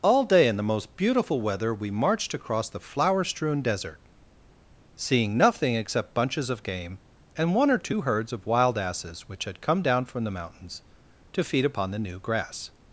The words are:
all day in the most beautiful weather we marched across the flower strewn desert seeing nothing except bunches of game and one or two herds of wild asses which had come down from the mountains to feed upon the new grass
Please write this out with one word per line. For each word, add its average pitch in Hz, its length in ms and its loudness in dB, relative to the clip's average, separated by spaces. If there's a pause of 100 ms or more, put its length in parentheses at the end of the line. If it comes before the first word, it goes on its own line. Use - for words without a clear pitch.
all 254 200 4
day 185 240 6
in 107 100 2
the 104 60 -2
most 107 340 -2
beautiful 208 460 0
weather 107 340 -2
we 104 160 -6
marched 143 420 0
across 113 360 -4
the 95 100 -10
flower 185 460 0
strewn 147 360 -2
desert 101 400 -4 (960)
seeing 113 420 2
nothing 147 380 4
except 113 400 -4
bunches 127 340 0
of 120 140 -4
game 92 380 -8 (340)
and 165 180 0
one 277 160 4
or 262 80 4
two - 260 -4
herds 113 280 0
of 107 160 -8
wild 120 320 4
asses 90 480 -6
which - 160 -10
had 98 160 -10
come 175 240 0
down 127 220 2
from 123 180 -6
the 107 80 -2
mountains 87 520 -12 (500)
to 180 100 0
feed 135 220 2
upon 98 260 0
the 104 80 -4
new 95 220 -6
grass - 500 -4 (220)